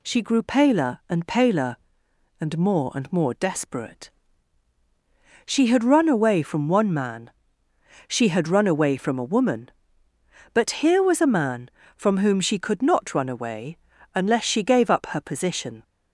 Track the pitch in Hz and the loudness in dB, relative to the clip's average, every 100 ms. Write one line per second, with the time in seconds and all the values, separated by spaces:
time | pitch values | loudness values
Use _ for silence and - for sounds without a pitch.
0 | - 240 208 226 - 269 285 202 127 - | -4 -4 0 -2 0 2 4 4 -2 -6
1 | _ 170 170 233 254 175 127 117 _ _ | _ -4 -2 2 2 2 -2 -6 _ _
2 | _ _ _ _ 156 160 190 185 127 135 | _ _ _ _ -6 -2 0 0 -2 -6
3 | 135 175 139 117 190 - - 127 110 - | -4 -2 -2 -2 -6 -6 -10 -10 -10 -16
4 | - _ _ _ _ _ _ _ _ _ | -20 _ _ _ _ _ _ _ _ _
5 | _ _ _ - - - 240 247 233 302 | _ _ _ -20 -6 0 4 4 4 4
6 | 330 233 220 190 143 156 147 190 220 156 | 4 4 4 2 0 -4 0 2 2 -2
7 | 127 113 117 _ _ _ _ _ _ - | -4 -10 -18 _ _ _ _ _ _ -20
8 | _ - 226 175 160 196 208 151 147 131 | _ 0 2 2 2 2 2 2 2 0
9 | - 131 123 220 247 113 120 _ _ _ | -4 -4 -2 0 0 -4 -10 _ _ _
10 | _ _ _ - - 233 233 - 311 370 | _ _ _ -20 -4 -2 -2 0 2 4
11 | 381 339 311 196 139 120 123 _ - _ | 2 2 2 2 0 -6 -12 _ -20 _
12 | 208 196 208 196 - 196 - 202 269 359 | 0 2 2 2 0 -4 -4 -2 2 0
13 | - 156 131 123 117 110 123 165 _ _ | 0 -4 -4 -6 -8 -8 -12 -16 _ _
14 | - 190 190 226 - 226 190 254 220 185 | -8 -4 0 0 0 -2 2 2 4 0
15 | - - - 143 180 - 131 113 _ _ | -2 -10 -8 -4 -4 -4 -10 -14 _ _
16 | _ | _